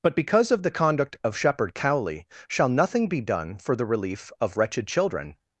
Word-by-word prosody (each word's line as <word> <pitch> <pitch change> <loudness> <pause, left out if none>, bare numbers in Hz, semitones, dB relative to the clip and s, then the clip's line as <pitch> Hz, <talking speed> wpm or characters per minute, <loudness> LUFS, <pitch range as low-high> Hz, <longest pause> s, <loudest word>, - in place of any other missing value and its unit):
But 170 - +3
because 210 +8 +4
of 235 -6 +3
the 175 - +1
conduct 150 -3 +1
of 115 -1 -1
Shepherd 145 -2 +1
Cowley 140 - -1 0.2
shall - - +2
nothing 195 - +2
be 175 -8 -2
done 95 -4 -4
for 100 +7 -1
the 120 0 -2
relief 105 -4 -4
of - - -2
wretched 110 +1 0
children? 100 - -1
140 Hz, 195 wpm, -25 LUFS, 105-170 Hz, 0.2 s, because